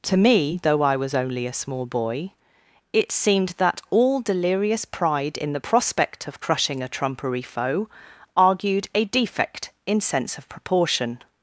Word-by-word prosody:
To 190 - +1
me, 190 - +5
though 150 -2 +3
I 140 -2 +3
was 135 +1 -4
only 125 -2 -1
a 125 - -9
small 130 -1 -5
boy, 120 +8 -4 0.6
it 440 0 +2
seemed 195 -3 +3
that 185 -2 +2
all 260 +5 +4
delirious 200 +1 0
pride 150 -3 -1
in 150 -1 -4
the 145 - -3
prospect 230 - +1
of - - -12
crushing 135 -3 0
a 130 - -6
trumpery 130 -2 -4
foe 130 - -3 0.5
argued 190 +2 +4
a 215 +2 +3
defect 230 0 -1
in 210 +2 +2
sense 205 - -1
of - - -17
proportion. 125 -10 -1
175 Hz, 160 wpm, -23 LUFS, 135-200 Hz, 0.6 s, me